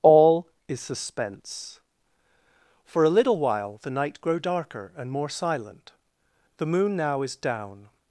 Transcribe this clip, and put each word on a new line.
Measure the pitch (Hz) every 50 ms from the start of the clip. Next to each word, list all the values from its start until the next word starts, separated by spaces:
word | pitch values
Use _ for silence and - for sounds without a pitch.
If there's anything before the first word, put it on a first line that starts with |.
All | - 160 156 156 156 160 165 170 175 _ _ _ _
is | - 139 123
suspense. | - - 135 - - - _ - 117 101 98 - _ - - - - - - _ _ _ _ _ _ _ _ _ _ _ _ _ _ _ _ _ _ _ _ _ _
For | _ - 170 156
a | 156
little | 170 214 262 269 220
while | 165 147 127 107 107 101 101 104 107 -
the | 139
night | 127 139 143 147 - -
grow | - 165 165 170
darker | 160 180 180 175 160 _ - 113 98 - _
and | 165 123 127
more | 135 143 147 143
silent; | - - 180 170 160 131 107 104 - - _ - _ _ _ _ _ _ _ _ _ _ _ _ _
the | - 160
moon | 156 170 185 196 208 202
now | 180 156 147 139 135
is | 139 127 -
down. | _ - 139 117 110 104 98 98 101 101 107 _ _ _ _